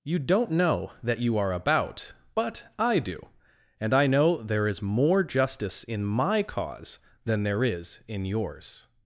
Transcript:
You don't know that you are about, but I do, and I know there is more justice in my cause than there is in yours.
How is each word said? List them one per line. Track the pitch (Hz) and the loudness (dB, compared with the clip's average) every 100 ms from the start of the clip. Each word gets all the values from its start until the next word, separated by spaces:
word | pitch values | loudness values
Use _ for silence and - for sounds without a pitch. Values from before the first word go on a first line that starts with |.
You | 147 170 | -2 -2
don't | 131 196 240 | 2 2 2
know | 165 180 95 90 - | 2 2 2 -2 -6
that | 113 113 | -4 0
you | 120 110 | 2 2
are | 98 | 0
about, | 90 143 151 95 - - - _ | 0 0 0 0 -6 -14 -18 _
but | - 226 - - - | -2 -2 -6 -14 -2
I | 233 208 | 0 2
do, | 104 82 - _ _ _ _ _ | -2 -10 -14 _ _ _ _ _
and | 110 | 2
I | 131 143 | 4 4
know | 135 160 160 | 4 4 2
there | 110 107 107 | 0 0 2
is | 98 | 0
more | 101 107 147 190 | 0 2 4 4
justice | 170 131 131 - 98 - | 2 0 0 -2 -4 -4
in | - 107 | -4 -2
my | 101 107 156 214 | 0 0 2 0
cause | 208 - 80 57 - - _ _ | -2 -4 -6 -8 -14 -16 _ _
than | 113 107 | -2 0
there | 104 101 | 0 0
is | 127 87 85 - - | 0 -2 -6 -12 -8
in | 104 | -6
yours. | 95 107 90 73 - - - _ | -2 -2 -4 -8 -14 -14 -18 _